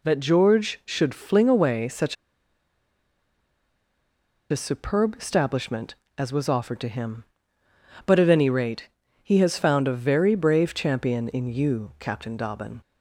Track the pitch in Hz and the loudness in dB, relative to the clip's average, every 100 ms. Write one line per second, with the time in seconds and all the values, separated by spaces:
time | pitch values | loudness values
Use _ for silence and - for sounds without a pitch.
0 | 156 143 139 170 196 220 208 - - - | 0 -2 2 4 6 4 0 -10 -10 -2
1 | 147 - - 196 240 247 151 113 117 - | -2 -2 0 2 4 4 2 0 -4 -4
2 | 151 - _ _ _ _ _ _ _ _ | -6 -6 _ _ _ _ _ _ _ _
3 | _ _ _ _ _ _ _ _ _ _ | _ _ _ _ _ _ _ _ _ _
4 | _ _ _ _ _ 139 - 143 - 202 | _ _ _ _ _ -6 -4 -8 -4 -2
5 | 214 - - 180 139 131 - 113 117 - | -2 -4 -2 -2 0 -4 -6 -10 -10 -18
6 | _ - 135 143 139 127 - 117 120 107 | _ -8 -4 -4 -2 -2 -4 -8 -6 -6
7 | 113 110 - _ _ _ _ _ _ - | -8 -10 -16 _ _ _ _ _ _ -12
8 | - 185 170 160 139 127 117 113 - _ | 0 4 6 4 4 0 -4 -6 -14 _
9 | _ _ - 196 180 - 165 143 135 123 | _ _ 0 2 2 2 2 2 0 -2
10 | 123 143 196 214 160 156 170 - 160 131 | 0 2 2 2 2 2 0 -2 -2 -2
11 | 131 120 117 131 123 120 147 117 104 - | -2 -2 -4 -4 -4 -2 -2 -2 -6 -10
12 | - 107 113 113 110 104 107 113 _ _ | -8 -8 -10 -8 -8 -8 -12 -14 _ _